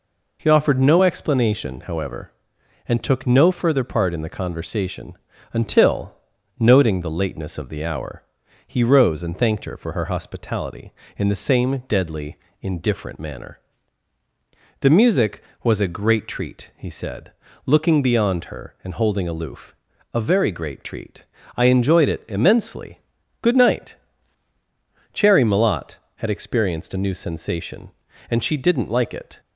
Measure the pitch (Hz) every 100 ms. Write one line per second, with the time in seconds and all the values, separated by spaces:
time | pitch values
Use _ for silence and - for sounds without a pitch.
0 | _ _ _ _ 156 151 147 131 131 170
1 | 185 - - 135 113 104 67 64 - 82
2 | 71 58 - _ _ _ _ _ - 117
3 | - 131 - 127 170 180 170 139 120 117
4 | 95 82 82 - 90 82 - 107 92 -
5 | 58 82 _ _ _ 117 113 - 156 58
6 | 95 _ _ _ _ _ 113 131 123 92
7 | 82 80 95 - 76 - 67 76 80 73
8 | 50 - _ _ _ _ _ 127 120 139
9 | 104 78 85 90 117 107 - - 80 82
10 | 85 87 - 92 - 110 71 - - _
11 | - - 101 101 - 127 127 135 - 101
12 | 82 78 73 - _ _ 98 90 107 98
13 | - - 78 64 50 - _ _ _ _
14 | _ _ _ _ _ _ _ _ 135 165
15 | 240 160 107 - _ _ 117 101 95 85
16 | 104 113 - - 78 - - _ 92 -
17 | 82 60 - _ _ _ - 147 165 151
18 | 127 117 104 90 - 62 58 _ 95 85
19 | 110 98 87 82 78 - - _ _ _
20 | _ 120 110 190 143 82 78 65 - 64
21 | 50 - _ _ - - 123 127 123 170
22 | 123 87 - 101 143 233 - - 50 -
23 | _ _ _ _ 233 247 247 - - -
24 | _ _ _ _ _ _ _ _ _ _
25 | _ - 208 185 113 101 113 78 - -
26 | _ _ 107 98 - 120 101 82 - 95
27 | 98 90 92 82 - 87 - - 92 _
28 | _ _ - 123 - 147 160 160 98 117
29 | 120 - - - _